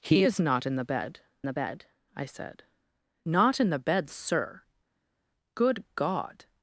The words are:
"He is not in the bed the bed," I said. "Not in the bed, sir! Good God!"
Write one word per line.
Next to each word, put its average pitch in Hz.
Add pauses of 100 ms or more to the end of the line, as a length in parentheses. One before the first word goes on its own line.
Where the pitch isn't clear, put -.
"He 294
is 262
not 139
in 135
the 127
bed 131 (240)
the 139
bed," 139 (320)
I 143
said. - (600)
"Not 196
in 233
the 151
bed, 151
sir! - (920)
Good 247 (100)
God!" 160 (160)